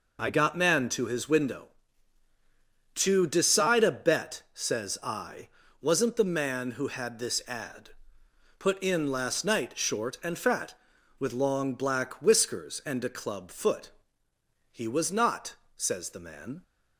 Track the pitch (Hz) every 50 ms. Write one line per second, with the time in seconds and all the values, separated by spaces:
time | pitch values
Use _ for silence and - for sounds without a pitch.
0 | _ _ _ - 113 123 117 151 151 151 160 170 180 180 165 143 127 117 - -
1 | 123 107 123 117 110 135 151 156 147 120 101 82 - - _ _ _ _ _ _
2 | _ _ _ _ _ _ _ _ _ _ _ _ _ _ _ _ _ _ _ -
3 | - 190 196 190 180 151 - 175 - - - 214 202 214 240 240 220 185 135 -
4 | - 165 160 123 - - - - _ _ _ - - - 135 117 104 95 - -
5 | - 127 110 101 90 85 - - - _ _ _ _ _ _ _ - 143 170 156
6 | 233 233 - - 214 185 170 160 143 135 131 127 127 127 113 120 143 120 - 131
7 | 123 117 117 110 123 113 - - - - 123 117 101 - - - - - - -
8 | - - - - - _ _ _ _ _ _ _ - 196 190 190 190 190 185 165
9 | 151 139 131 127 127 123 - - - 190 220 208 127 - - - - - 127 104
10 | 110 127 - - - 170 175 - - 247 233 131 87 - - _ _ _ _ _
11 | _ _ _ _ 135 127 117 123 139 139 135 135 139 135 127 113 135 135 135 127
12 | 127 - - - 143 196 220 - - - 120 90 76 71 - - - 156 131 123
13 | 120 120 - - - 120 104 95 90 87 - - - 214 - - - - - _
14 | _ _ _ _ _ _ _ _ _ _ _ _ _ _ _ - 117 113 120 160
15 | 160 156 185 214 240 208 98 85 - - - _ _ _ _ - - - 110 92
16 | 85 - - 95 85 82 78 73 76 107 139 185 - _ _ _ _ _ _